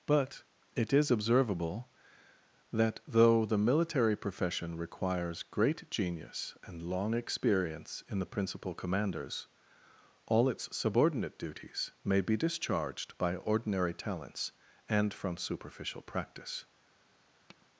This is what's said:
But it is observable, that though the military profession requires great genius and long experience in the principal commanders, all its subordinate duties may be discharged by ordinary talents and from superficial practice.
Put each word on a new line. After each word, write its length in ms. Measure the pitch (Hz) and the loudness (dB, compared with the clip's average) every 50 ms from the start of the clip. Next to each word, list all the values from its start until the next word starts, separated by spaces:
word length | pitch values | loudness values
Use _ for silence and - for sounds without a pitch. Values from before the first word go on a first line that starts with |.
| _ | _
But 380 | - 147 147 131 127 - - - _ _ _ _ _ _ | 4 4 4 4 0 -6 -18 -20 _ _ _ _ _ _
it 180 | - 113 - 131 | -2 2 4 4
is 180 | 143 151 143 | 4 6 6
observable, 760 | 123 107 104 113 120 131 131 113 98 85 85 82 87 113 123 _ _ _ _ - - - - - - _ _ _ _ _ _ _ - | 2 2 4 4 4 4 4 4 0 0 0 -2 -2 -4 -8 _ _ _ _ -20 -20 -20 -20 -20 -20 _ _ _ _ _ _ _ 2
that 280 | 110 113 113 110 - _ | 2 2 2 2 -4 _
though 400 | - 117 113 117 117 117 113 110 | 2 6 8 8 8 8 4 4
the 120 | 104 110 | 2 2
military 580 | 104 104 113 135 160 170 160 - 139 117 110 107 | 2 4 4 4 2 2 0 2 2 2 2 2
profession 600 | - - 104 - - 95 87 - - 85 85 82 | 0 -2 -6 -2 0 -2 -2 -2 -4 -6 -6 -4
requires 680 | 82 85 82 - - 92 92 92 90 87 85 85 - - | -6 -6 -8 -6 -4 -2 -2 0 0 -2 -4 -6 -8 -12
great 460 | _ - 104 107 135 160 - - - | _ 0 2 2 2 0 -4 -8 -8
genius 640 | - - 98 87 87 80 78 - - - - - - - - | -4 -2 -2 -2 -2 -4 -8 -10 -10 -10 -10 -12 -14 -16 -14
and 180 | - 90 82 | -12 -10 -8
long 320 | 82 87 92 92 101 110 113 | -6 -4 -2 -2 0 0 -2
experience 880 | 120 120 - - - - 120 101 95 90 82 78 80 - - - - - | -2 -4 -6 -8 0 2 4 4 4 2 0 -4 -8 -10 -12 -14 -14 -8
in 120 | - 113 98 | -4 -2 -2
the 60 | 92 | -2
principal 480 | - - 107 98 95 - 92 - 98 85 | -2 -2 -4 -2 -2 -4 -6 -6 -6 -6
commanders, 760 | - - 90 92 98 107 98 82 78 71 69 - - - _ _ _ _ _ _ _ _ _ - _ _ _ _ _ _ | -4 -4 -2 0 0 0 -2 -2 -4 -6 -8 -10 -12 -12 _ _ _ _ _ _ _ _ _ -20 _ _ _ _ _ _
all 220 | - 113 113 123 | 2 2 4 4
its 260 | 131 113 - - - - | 2 0 -2 -8 -10 -8
subordinate 600 | - - 110 98 113 139 165 156 127 90 76 - | -2 -2 2 4 4 4 4 2 -2 -4 -4 -6
duties 540 | - 82 80 76 - - - - - - - _ _ _ | -6 -8 -8 -8 -10 -14 -12 -8 -8 -8 -8 _ _ _
may 160 | 95 95 98 | 2 2 2
be 160 | 92 110 110 | 4 2 0
discharged 840 | 110 156 165 - - - - 104 85 78 69 65 - - - - | 2 0 -2 -2 -4 -4 -2 -2 -2 -2 -4 -6 -8 -12 -12 -4
by 180 | _ 92 87 92 | _ -2 0 0
ordinary 560 | 92 - 107 107 110 117 107 98 95 90 87 87 | -2 0 0 0 0 0 0 0 2 0 0 -2
talents 580 | - - 110 95 82 71 60 - - - - _ _ _ - _ _ _ | -4 -6 -6 -6 -6 -8 -10 -10 -10 -10 -10 _ _ _ -20 _ _ _
and 260 | - 110 104 104 104 - | 0 0 2 2 0 -2
from 240 | - - 95 87 | -4 -6 -6 -4
superficial 680 | - - - 87 82 - 85 - - 87 - - - - | -6 -6 -6 -6 -6 -8 -14 -14 -10 -10 -10 -10 -10 -14
practice. 640 | - - 92 - - _ - 95 - - - - _ _ _ _ _ _ _ _ _ _ _ _ _ _ _ _ _ - _ _ _ _ | -6 -4 -4 -4 -4 _ -16 -14 -12 -12 -12 -14 _ _ _ _ _ _ _ _ _ _ _ _ _ _ _ _ _ -20 _ _ _ _